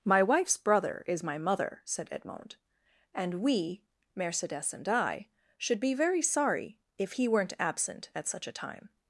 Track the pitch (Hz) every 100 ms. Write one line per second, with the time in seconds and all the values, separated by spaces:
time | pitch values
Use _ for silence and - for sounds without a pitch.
0 | 208 190 196 311 370 - - 208 185 -
1 | - 170 165 147 170 196 - - - -
2 | - - - - - - _ _ _ _
3 | _ - 180 175 262 233 165 185 _ _
4 | _ - 170 170 170 147 - - 170 233
5 | 147 76 - _ _ _ - 226 262 262
6 | 330 359 - 294 285 175 - - _ -
7 | 196 - 247 220 185 - 175 - - -
8 | - - - - - - 135 - - _